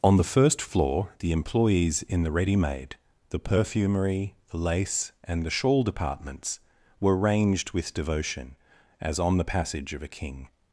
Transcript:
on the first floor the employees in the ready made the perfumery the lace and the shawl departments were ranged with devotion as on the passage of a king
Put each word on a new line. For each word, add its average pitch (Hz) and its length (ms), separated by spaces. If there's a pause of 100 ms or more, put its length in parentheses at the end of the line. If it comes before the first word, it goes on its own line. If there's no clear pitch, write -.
on 98 140
the 92 80
first 139 380
floor 80 560
the 85 140
employees 87 680
in 87 200
the 80 80
ready 92 240
made 69 400 (360)
the - 100
perfumery 98 960 (140)
the 85 60
lace 85 540 (140)
and 85 200
the 80 60
shawl 135 320
departments 69 800 (400)
were 98 160
ranged 104 560
with 90 200
devotion 76 640 (460)
as 80 180
on 90 200
the 87 60
passage 80 500
of 71 80
a 76 60
king 67 400 (240)